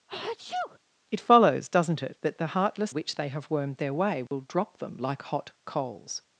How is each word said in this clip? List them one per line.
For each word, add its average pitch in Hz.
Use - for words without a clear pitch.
It -
follows, 170
doesn't 170
it, -
that 151
the 165
heartless 202
which -
they 147
have 143
wormed 139
their 139
way 160
will 135
drop -
them -
like 135
hot -
coals?" 127